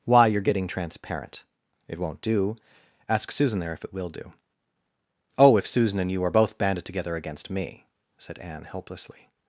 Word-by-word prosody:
Why, 120 0 +8
you're 105 -2 +2
getting 95 -1 0
transparent. 85 -2 -8 0.4
It 85 - -10
won't 85 -5 -6
do 110 -1 0 0.5
ask - - 0
Susan 130 -8 +1
there 85 -1 -5
if 80 - -14
it - - -11
will 95 -2 -6
do." 80 - -13 1.1
"Oh, 135 -4 +10
if 100 - -1
Susan 110 -5 +2
and 90 0 -1
you 95 -1 -2
are 90 - 0
both 110 +2 +3
banded 95 -3 -1
together 90 -3 -5
against 75 -2 -8
me!" 95 -2 -7 0.3
said - - -10
Anne 80 -3 -12
helplessly. - - -10
95 Hz, 175 wpm, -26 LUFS, 85-110 Hz, 1.1 s, Oh